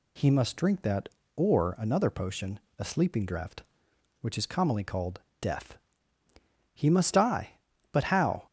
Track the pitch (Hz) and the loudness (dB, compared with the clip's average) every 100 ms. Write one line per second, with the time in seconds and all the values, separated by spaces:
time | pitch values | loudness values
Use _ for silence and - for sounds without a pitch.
0 | _ - 143 139 120 - 180 196 107 98 | _ 0 4 4 2 0 0 0 0 -2
1 | - _ _ - 190 131 82 - 113 156 | -4 _ _ -2 2 4 2 -2 -2 0
2 | 147 - 92 - 95 107 _ - - - | 0 -2 -6 -6 -8 -10 _ -12 -6 0
3 | 175 113 92 87 85 - - _ _ _ | 0 0 -2 -4 -6 -14 -20 _ _ _
4 | _ _ 117 - - - 156 107 98 95 | _ _ -6 -6 -4 0 0 0 -2 -4
5 | 90 92 _ _ - - - - _ _ | -4 -8 _ _ -4 -4 -8 -20 _ _
6 | _ _ _ - _ _ _ - 147 180 | _ _ _ -20 _ _ _ -2 2 4
7 | 170 190 233 - - _ _ _ _ 143 | 4 2 2 -2 -6 _ _ _ _ -2
8 | - 190 135 92 - | 2 2 2 -2 -8